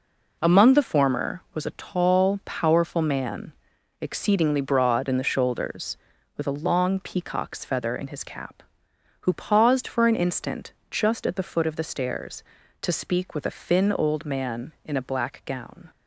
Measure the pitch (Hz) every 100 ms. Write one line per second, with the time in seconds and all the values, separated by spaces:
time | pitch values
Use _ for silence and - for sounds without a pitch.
0 | _ _ _ _ 170 180 233 269 - 151
1 | 135 127 - 180 _ 156 - - - 180
2 | 180 185 190 202 - - 165 165 165 170
3 | 156 139 123 104 - _ _ _ _ _
4 | 147 - - 196 156 147 135 135 127 120
5 | 135 131 131 - 127 123 - - - -
6 | _ _ _ - 143 143 160 175 180 190
7 | - 180 - - - - - 127 117 123
8 | - 143 - - - - _ _ _ _
9 | _ _ - 175 - 214 233 254 - -
10 | 233 226 175 - - - - _ _ -
11 | 208 226 196 190 180 - 160 156 160 -
12 | 127 - - - _ _ _ _ - -
13 | - 180 185 147 - - - 185 202 -
14 | 151 151 151 139 131 117 139 _ - 139
15 | 127 131 120 - - 131 - - 165 _